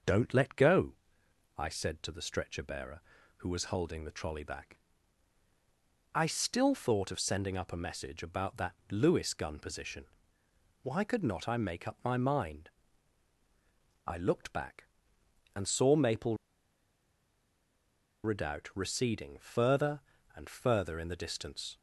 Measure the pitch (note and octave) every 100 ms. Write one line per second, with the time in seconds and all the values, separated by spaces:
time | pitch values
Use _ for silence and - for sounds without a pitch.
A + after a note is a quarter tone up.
0 | - F#2+ F#2+ C#3 C3+ - C#3 F#3 C#2 -
1 | _ _ _ _ _ - E2 - F2+ D#2
2 | - E2 - - D#2 - C#2+ C#2+ C2 D2
3 | _ - - _ F2+ F2 - F#2+ E2+ D#2+
4 | D#2 - E2+ D#2 D2+ C#2 - - _ _
5 | _ _ _ _ _ _ _ _ _ _
6 | _ D3 E3 - - A#3+ C4+ C4+ - G#2
7 | F#2+ F#2 - G2 G2 F#2+ F2+ F2 F2 -
8 | C2+ - E2 F#2+ F#2+ - F2+ - _ G2+
9 | D3+ C#3 - - D#2+ D2 - - C#2+ C#2+
10 | C#2 _ _ _ _ _ _ _ C3+ D#3
11 | G#3 A#3+ C#3+ E2+ - A#2+ G2+ E2+ - -
12 | B2 B2 B2+ C#3+ E2+ D2+ - _ _ _
13 | _ _ _ _ _ _ _ _ _ _
14 | - E2+ F#2+ F3 - - C2+ - _ _
15 | _ _ _ _ _ G2+ F#2+ - C3 D#3
16 | B2+ A2 A#2+ A2 _ _ _ _ _ _
17 | _ _ _ _ _ _ _ _ _ _
18 | _ _ G#2+ G2+ D2+ D2 - G2 F2+ -
19 | B2+ G#2+ C#2+ C#2 - - A#2+ C#3 D3 D3
20 | _ _ _ - D2+ - B2+ A2 E2+ D#2+
21 | E2 F2 - - D#2 - - -